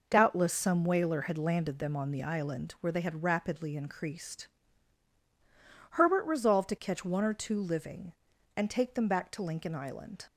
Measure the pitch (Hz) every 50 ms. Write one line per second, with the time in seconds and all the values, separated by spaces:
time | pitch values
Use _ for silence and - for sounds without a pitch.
0 | _ _ - 208 220 226 - 175 180 165 - - - 196 180 175 165 175 180 175
1 | 175 165 165 147 143 - 160 156 151 165 170 175 165 151 139 143 156 147 147 143
2 | 139 139 143 131 131 147 165 160 143 147 135 131 156 165 - _ - 170 165 175
3 | 170 180 160 156 165 180 170 170 - - 165 - 165 151 147 151 143 143 - -
4 | - 156 143 170 - - - - - _ _ _ _ _ _ _ _ _ _ _
5 | _ _ _ _ _ _ _ _ _ _ _ _ - - - - - - - -
6 | 339 339 370 381 - 320 320 269 220 226 202 190 190 - 208 - - - 180 -
7 | - 180 180 190 208 220 214 - - - 214 208 196 170 165 156 - - - 185
8 | - 175 - _ _ _ _ _ _ _ _ 208 208 208 - 240 254 247 - 254
9 | 226 202 196 180 - - - - 196 165 160 160 - 175 165 139 139 135 - -
10 | - - 202 - - - _